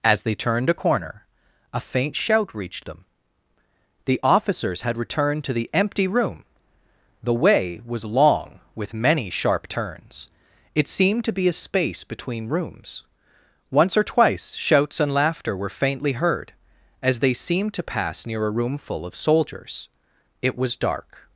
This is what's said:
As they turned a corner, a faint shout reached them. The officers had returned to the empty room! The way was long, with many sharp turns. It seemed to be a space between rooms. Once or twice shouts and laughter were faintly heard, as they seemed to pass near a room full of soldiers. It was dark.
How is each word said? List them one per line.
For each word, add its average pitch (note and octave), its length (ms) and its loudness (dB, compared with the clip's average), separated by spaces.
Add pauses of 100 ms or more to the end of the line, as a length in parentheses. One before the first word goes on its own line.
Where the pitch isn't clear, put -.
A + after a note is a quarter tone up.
As G#2+ 200 4
they A2 120 0
turned A#2+ 320 0
a E3+ 60 2
corner, B2+ 520 -2 (460)
a B2 80 -2
faint C3+ 360 -2
shout G#3+ 400 0
reached F#2+ 300 -6
them. E2 200 -12 (1000)
The C3 180 2
officers C3+ 580 2
had A#2 160 -2
returned D3 460 -2
to C#3 100 -4
the A#2 200 -2
empty G3 340 0
room! F#3+ 360 -2 (800)
The A#2+ 140 2
way A#2 500 2
was A#2 180 -6
long, A2+ 580 2 (120)
with G#2+ 220 -6
many A#2 340 2
sharp - 380 0
turns. - 600 -8 (460)
It D3+ 140 2
seemed G#3 380 2
to G#3+ 80 -2
be F3+ 140 0
a F3 60 2
space - 500 -2
between A2+ 460 -8
rooms. - 540 -6 (680)
Once D#3 260 4
or G#3+ 80 4
twice D#3+ 520 2
shouts - 440 2
and C#3+ 140 2
laughter C#3+ 420 0
were F#2+ 140 -4
faintly C3+ 440 -2
heard, C3 400 -2 (500)
as C3 160 2
they C3 160 2
seemed G3 400 -2
to E3+ 80 -4
pass - 420 -4
near A2 220 -2
a G#2+ 40 0
room A#2+ 280 -2
full E2 260 -6
of F2+ 80 -8
soldiers. - 760 0 (540)
It B2+ 160 -2
was B2+ 180 -2
dark. - 600 -4